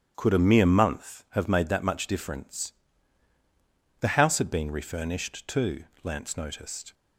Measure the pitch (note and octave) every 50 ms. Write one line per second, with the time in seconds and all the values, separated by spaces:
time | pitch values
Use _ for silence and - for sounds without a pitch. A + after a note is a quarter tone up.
0 | _ _ _ - - A2+ G2 F2+ F2+ G2 A2+ A2+ G2 F2 F2+ G2+ A2 F2+ A#1+ -
1 | - - - - _ _ - G#2 F#2 G2+ G2 F2+ E2+ D#2+ G2 F#2+ F#2 F#2+ E2+ -
2 | - - G2+ F2 - - D2+ C2+ - _ - - - - _ _ _ _ _ _
3 | _ _ _ _ _ _ _ _ _ _ _ _ _ _ _ _ _ _ _ _
4 | - - - - D3+ D#3+ - - G2 E2+ - E2 D#2 D2+ D2+ D2+ - - - E2+
5 | D#2+ D#2+ F2 F#2 - - - - _ - - C#3 B2+ G2 C#2 C2 - _ _ _
6 | - F2+ D#2 D2 - - - - D#2 D2 - - D2+ - - - - - _ _
7 | _ _ _